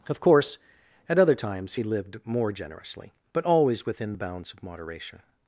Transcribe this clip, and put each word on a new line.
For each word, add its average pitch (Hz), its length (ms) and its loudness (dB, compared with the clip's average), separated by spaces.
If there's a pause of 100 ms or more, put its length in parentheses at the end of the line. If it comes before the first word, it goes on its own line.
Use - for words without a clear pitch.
Of 143 120 -4
course, 147 380 6 (500)
at 165 120 2
other 165 160 6
times, 95 400 -6
he 123 100 -4
lived 107 420 -4
more 113 280 -2
generously, - 600 -14 (180)
but 170 120 -2
always 156 420 2
within 110 260 -6
the 101 80 -8
bounds 90 360 -8
of - 100 -20
moderation. 82 580 -14 (280)